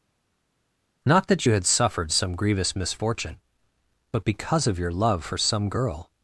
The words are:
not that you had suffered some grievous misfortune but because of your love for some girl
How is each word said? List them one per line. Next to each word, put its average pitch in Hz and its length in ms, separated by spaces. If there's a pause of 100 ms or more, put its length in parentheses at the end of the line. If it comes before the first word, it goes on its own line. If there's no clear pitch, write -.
(1040)
not 170 220
that 165 220
you 120 60
had 101 120
suffered 90 480
some 90 240
grievous 101 400
misfortune 98 640 (720)
but 117 140
because 139 420
of 95 100
your 87 140
love 95 320
for - 140
some 104 320
girl 101 400 (140)